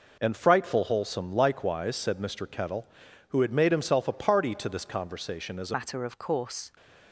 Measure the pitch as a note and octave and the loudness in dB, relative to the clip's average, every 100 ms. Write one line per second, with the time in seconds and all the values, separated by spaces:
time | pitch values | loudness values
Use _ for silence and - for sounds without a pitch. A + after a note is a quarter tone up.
0 | _ - A2+ G#2+ E3+ F#3 F#3 A#2 - A2 | _ -2 -2 4 6 6 4 0 2 0
1 | G2+ - F2+ G2+ C3+ C3+ G2 E2 F#2 B2 | 0 -4 -2 2 2 2 -2 -2 -4 -2
2 | - F#2+ G2+ - G2 - F2+ F#2 - - | -4 -2 -4 -6 -8 -6 -4 -6 -8 -20
3 | - - _ C3+ A#2+ B2+ E3 E3 - C3+ | -20 -20 _ 0 2 4 4 4 2 2
4 | - - - G3+ D3 G#2 G#2 F2+ - G2+ | 2 0 4 4 2 -2 -4 -6 -4 -4
5 | F2 F2+ - E2+ - F#2 F#2 B2+ - C3+ | -4 -8 -8 -8 -8 -8 -4 -6 -4 -6
6 | B2 - - D3 B2 - - _ - - | -6 -8 -4 -4 -4 -10 -14 _ -20 -20
7 | - | -20